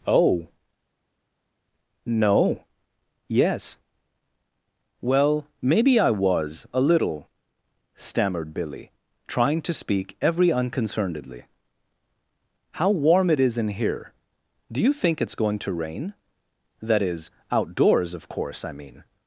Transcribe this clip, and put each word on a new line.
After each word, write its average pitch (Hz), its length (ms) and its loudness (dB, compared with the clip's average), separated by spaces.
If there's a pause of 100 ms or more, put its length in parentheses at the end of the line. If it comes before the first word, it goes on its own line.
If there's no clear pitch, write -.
"Oh, 107 420 2 (1600)
no 113 600 2 (640)
yes 131 480 0 (1200)
well, 143 460 2 (140)
maybe 226 360 4
I 165 140 4
was, 90 640 0
a 131 80 2
little," 117 480 0 (680)
stammered 90 580 -2
Billy, 73 380 -8 (380)
trying 143 320 0
to 170 120 -4
speak - 480 -4
every 170 300 2
unconcernedly. 101 920 -4 (1300)
"How 185 180 0
warm 175 400 4
it 143 80 2
is 123 180 2
in 110 120 -2
here! 95 440 -4 (600)
Do 120 80 -2
you 254 120 2
think 170 280 0
it's - 180 -4
going 107 200 0
to 98 140 -6
rain? 85 420 -6 (680)
that 110 200 0
is, 87 300 -4 (180)
outdoors, 104 640 2
of 85 140 -12
course, 76 380 -6
I 80 80 -6
mean." 71 320 -16 (220)